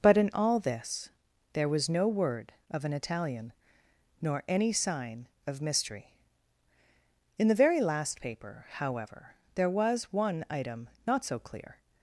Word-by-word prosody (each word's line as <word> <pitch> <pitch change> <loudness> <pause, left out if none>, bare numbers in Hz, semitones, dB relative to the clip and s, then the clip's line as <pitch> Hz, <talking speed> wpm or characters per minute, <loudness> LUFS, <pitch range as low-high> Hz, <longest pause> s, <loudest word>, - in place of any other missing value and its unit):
But 205 0 +10
in 210 -1 +6
all 225 +3 +4
this 120 - -4 0.4
there 150 -1 +1
was 150 0 +2
no 175 +5 +3
word 175 - -1 0.2
of 155 -1 -4
an 150 - -1
Italian, 145 -7 -4 0.7
nor 145 -3 -1
any 200 +5 +3
sign 125 - -1 0.2
of 140 0 -6
mystery. 135 -9 -1 1.2
In 215 - +5
the 220 - +6
very 300 +6 +7
last 150 - 0
paper, 110 -5 -10
however, 120 -6 -6 0.2
there 185 -1 +3
was 225 +5 +1
one 200 -5 0
item 120 -5 -6 0.2
not 260 +3 +2
so - - -3
clear. - - -15
155 Hz, 145 wpm, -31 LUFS, 130-205 Hz, 1.2 s, But